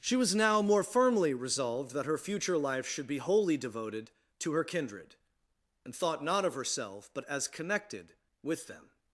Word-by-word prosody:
She 245 Hz, -, +2 dB
was 250 Hz, -6 st, +4 dB
now 215 Hz, 0 st, +5 dB
more 205 Hz, -1 st, +5 dB
firmly 225 Hz, -, +4 dB
resolved 130 Hz, 0 st, -2 dB
that 145 Hz, -1 st, -3 dB
her 155 Hz, 0 st, 0 dB
future 190 Hz, -2 st, -1 dB
life 135 Hz, -3 st, -1 dB
should 150 Hz, -, -4 dB
be 145 Hz, +1 st, -3 dB
wholly 175 Hz, +1 st, +3 dB
devoted 110 Hz, -3 st, -8 dB, 0.3 s
to 165 Hz, -, -2 dB
her 165 Hz, +1 st, +2 dB
kindred, 140 Hz, -, -6 dB, 0.7 s
and 125 Hz, -, -12 dB
thought 165 Hz, -4 st, -1 dB
not 185 Hz, +6 st, +1 dB
of 175 Hz, -, 0 dB
herself 105 Hz, -6 st, -4 dB
but 135 Hz, -, -7 dB
as 140 Hz, -1 st, -1 dB
connected 170 Hz, -, -5 dB, 0.3 s
with -, -, -4 dB
them. -, -, -18 dB
150 Hz, 175 wpm, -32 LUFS, 130-195 Hz, 0.7 s, now